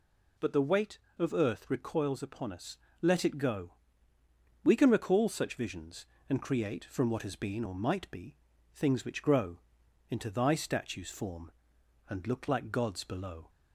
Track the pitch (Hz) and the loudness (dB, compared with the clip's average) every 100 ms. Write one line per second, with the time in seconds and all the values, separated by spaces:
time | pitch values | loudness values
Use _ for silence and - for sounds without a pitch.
0 | _ _ _ _ 151 143 139 196 214 - | _ _ _ _ 2 2 4 2 0 -10
1 | _ - 170 180 139 107 - 127 - 165 | _ -4 -2 2 2 2 -4 -6 -2 -2
2 | 143 131 127 - 120 90 - - _ _ | 0 -2 -6 -8 -8 -8 -14 -18 _ _
3 | 170 180 180 147 135 104 87 _ _ _ | 2 4 2 0 -2 -2 -8 _ _ _
4 | _ _ _ _ _ _ - 233 277 214 | _ _ _ _ _ _ 2 6 6 6
5 | - 190 226 - 120 - 110 90 80 - | 4 4 4 0 -4 -2 -6 -6 -12 -16
6 | - _ _ 131 - 131 104 120 - - | -18 _ _ -4 0 -2 -2 -6 -8 0
7 | 120 110 104 85 104 104 107 92 117 190 | 0 0 -4 -6 -4 -4 -6 -2 -2 -2
8 | - 95 98 _ _ _ _ - 147 127 | -6 -14 -14 _ _ _ _ 0 2 2
9 | 120 - - 139 90 85 _ _ _ _ | 0 -2 2 2 2 -10 _ _ _ _
10 | _ 113 113 104 127 156 - 123 - - | _ -6 -4 0 2 2 -2 -4 -4 -12
11 | 87 - 104 85 82 _ _ _ _ _ | -12 -8 -8 -8 -14 _ _ _ _ _
12 | - 101 92 123 - 127 113 120 117 95 | -10 -8 -4 -4 0 -2 0 -2 -2 -4
13 | - 92 95 82 80 _ _ | -8 -8 -8 -10 -16 _ _